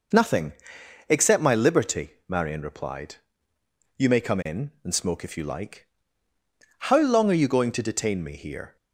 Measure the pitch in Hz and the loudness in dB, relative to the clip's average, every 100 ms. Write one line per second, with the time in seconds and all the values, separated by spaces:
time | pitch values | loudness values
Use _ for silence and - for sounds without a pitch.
0 | _ 214 226 101 76 - - - - - | _ 2 4 -2 -4 -12 -20 -20 -20 -20
1 | _ 156 - 208 151 113 131 165 113 87 | _ 2 4 4 4 4 4 2 -2 -6
2 | 71 _ - 92 78 76 73 - 71 67 | -10 _ -6 -4 -4 -6 -10 -10 -10 -10
3 | 76 - _ _ _ _ _ _ _ - | -14 -20 _ _ _ _ _ _ _ -2
4 | 131 120 - 98 80 87 143 _ 90 - | 2 2 0 -4 -4 -8 -10 _ -6 -4
5 | 92 82 - - 73 69 104 - _ _ | -4 -6 -8 -10 -8 -8 -12 -16 _ _
6 | _ _ _ _ _ _ _ _ - 285 | _ _ _ _ _ _ _ _ 2 2
7 | 285 226 214 170 135 131 123 113 113 104 | 4 2 4 2 2 2 0 -2 -4 -4
8 | 110 95 78 73 78 67 - _ _ | -4 -4 -8 -12 -12 -12 -14 _ _